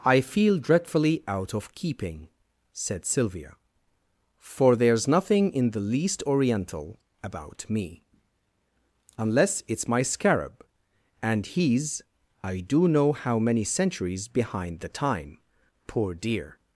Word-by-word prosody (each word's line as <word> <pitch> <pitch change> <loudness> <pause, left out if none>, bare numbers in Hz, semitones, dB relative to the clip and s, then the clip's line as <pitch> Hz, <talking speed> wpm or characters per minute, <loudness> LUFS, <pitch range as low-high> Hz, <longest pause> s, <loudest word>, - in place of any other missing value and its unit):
"I 130 +1 +6
feel 205 +10 +3
dreadfully 160 +1 +2
out 95 0 -5
of 105 -1 -7
keeping!" 85 - -7 0.4
said - - -5
Sylvia, - - -2 0.8
"for 130 -2 +4
there's 115 -1 +3
nothing 190 +5 +3
in 125 -4 +1
the 110 - -5
least 135 - -1
Oriental 115 - -1 0.2
about - - -11
me 100 -6 -5 1.1
unless 190 - +2
it's 115 - -3
my 120 +1 +2
scarab 130 0 0 0.6
and 110 -3 -1
he's 150 - 0 0.4
I 95 -1 -6
do 150 - +3
know 150 -3 +4
how 120 -4 -2
many 115 0 +2
centuries 100 - -2
behind 105 -9 -4
the - - -10
time, - - -4 0.5
poor 100 -7 -3
dear!" 110 +4 -5
120 Hz, 120 wpm, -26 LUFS, 105-150 Hz, 1.1 s, I